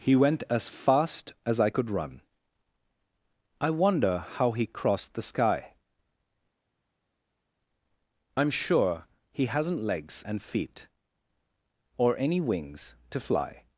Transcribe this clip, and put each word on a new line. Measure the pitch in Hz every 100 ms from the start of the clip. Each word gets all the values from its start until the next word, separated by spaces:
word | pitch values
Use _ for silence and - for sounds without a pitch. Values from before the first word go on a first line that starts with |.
He | 131
went | 131 139 156 -
as | 117 -
fast | - - 135 160 - - -
as | - 117
I | 107
could | - 117
run; | 98 76 65 _ _ _ _ _ _ _ _ _ _ _ _ _ _
I | 151
wonder | 160 196 175 101 90 85 -
how | 123
he | 113
crossed | 117 - 117 98 -
the | - -
sky? | - 113 90 - _ _ _ _ _ _ _ _ _ _ _ _ _ _ _ _ _ _ _ _ _ _ _ _ _ _
I'm | - 147
sure | - - 165 95 82 - _ _
he | -
hasn't | 127 135 160 165
legs | 107 87 78 -
and | 101 104
feet | - 107 78 - - _ _ _ _ _ _ _ _ _ _ -
Or | 120 -
any | 143 180
wings | 147 90 71 71 - - _
to | 135
fly. | - 90 67 - _